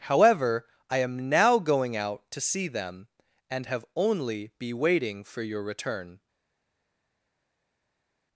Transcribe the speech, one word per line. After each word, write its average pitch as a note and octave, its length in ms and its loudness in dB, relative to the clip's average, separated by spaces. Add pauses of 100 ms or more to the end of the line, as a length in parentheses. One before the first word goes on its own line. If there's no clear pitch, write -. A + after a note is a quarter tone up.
However, C#3+ 600 4 (240)
I C3+ 80 0
am B2+ 320 -2
now G#3+ 300 6
going C#3 360 0
out G#2 360 -4
to C#3 100 -10
see F#3+ 260 -4
them, F#2+ 400 -8 (440)
and C3 160 -6
have A#2+ 180 -4 (100)
only C3+ 640 -2
be A#2+ 160 -6
waiting A#2+ 500 0
for - 200 -10
your G#2+ 180 -4
return. G2+ 600 -8 (2250)